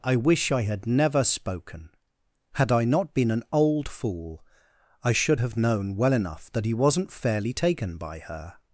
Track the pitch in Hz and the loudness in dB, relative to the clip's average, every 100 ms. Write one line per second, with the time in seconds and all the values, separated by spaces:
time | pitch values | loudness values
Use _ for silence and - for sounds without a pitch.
0 | 123 127 139 165 - 131 104 104 110 127 | 0 2 2 2 2 0 0 -2 0 2
1 | 151 139 123 - - 90 - 82 80 _ | 2 2 0 -2 -6 -8 -10 -16 -18 _
2 | _ _ _ _ _ - 123 120 117 156 | _ _ _ _ _ -2 2 4 4 2
3 | 196 - 117 113 - 151 151 151 143 - | 0 0 2 0 0 2 4 2 -4 -6
4 | 113 87 82 80 _ _ _ _ _ _ | -6 -6 -10 -14 _ _ _ _ _ _
5 | 123 113 - 147 120 110 117 110 98 98 | -2 0 2 0 0 0 0 0 -2 0
6 | 127 127 90 78 - 117 110 113 139 151 | 2 2 0 -8 -6 -4 -2 2 2 2
7 | 190 - 123 107 104 - 175 175 98 85 | -4 -4 -2 0 -2 0 0 0 -6 -6
8 | 82 80 - 80 82 - _ | -10 -10 -12 -12 -12 -18 _